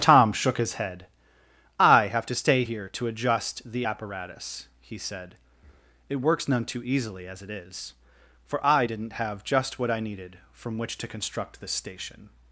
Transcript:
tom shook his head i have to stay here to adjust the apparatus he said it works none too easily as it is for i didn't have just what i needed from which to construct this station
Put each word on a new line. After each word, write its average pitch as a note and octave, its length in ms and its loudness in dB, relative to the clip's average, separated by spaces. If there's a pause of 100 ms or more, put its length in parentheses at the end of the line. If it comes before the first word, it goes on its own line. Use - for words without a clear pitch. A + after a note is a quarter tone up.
tom B2+ 320 8
shook - 240 0
his A2+ 160 -2
head F#2 320 -6 (720)
i C3+ 280 8
have A2+ 180 0
to B2 100 -4
stay B2+ 280 2
here A2 300 -6
to - 160 -6
adjust A2+ 580 -2
the A#2+ 220 -4
apparatus G2+ 840 -8 (120)
he - 180 -12
said F#2 400 -12 (720)
it C#3+ 80 -2
works D#3 300 2
none B2 180 2
too A#2+ 180 -8
easily A2 440 -4
as F#2+ 140 -12
it G2 80 -12
is F#2 440 -12 (520)
for - 200 -4
i C#3 200 6
didn't A2+ 300 -4
have G#2 300 -6
just - 360 0
what A#2+ 120 0
i A2+ 80 0
needed F#2 400 -10 (140)
from A2+ 240 -8
which A2+ 200 -6
to A#2 100 -8
construct - 540 -8
this G2 100 -10
station - 580 -10 (240)